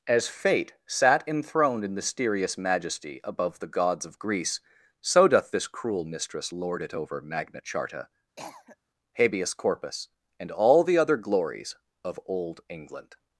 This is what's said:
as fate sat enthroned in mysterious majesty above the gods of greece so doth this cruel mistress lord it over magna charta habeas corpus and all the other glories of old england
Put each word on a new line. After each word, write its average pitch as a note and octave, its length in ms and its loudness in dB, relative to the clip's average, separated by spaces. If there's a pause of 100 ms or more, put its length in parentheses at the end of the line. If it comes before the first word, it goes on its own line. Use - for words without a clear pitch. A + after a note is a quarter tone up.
as A#2+ 200 2
fate - 460 -2 (140)
sat C3+ 400 4
enthroned D3 560 0
in G2 100 -4
mysterious G2 640 -2
majesty E2+ 680 -2
above - 360 -4
the F2 80 -8
gods F2+ 360 0
of E2 140 -16
greece G2 420 -4 (400)
so - 280 6
doth A#2+ 240 4
this - 160 -2
cruel G2 380 -4
mistress D#2+ 500 -8
lord F2 300 -4
it D#2 120 -8
over D2 260 -6
magna D2+ 400 -8
charta - 480 -6 (1040)
habeas G2+ 420 2
corpus - 540 -4 (300)
and F2 120 -10
all B2 320 6
the E3+ 160 4
other D3+ 180 4
glories F2+ 580 -2 (300)
of E2+ 220 -6
old F2 420 -6
england - 460 -14 (240)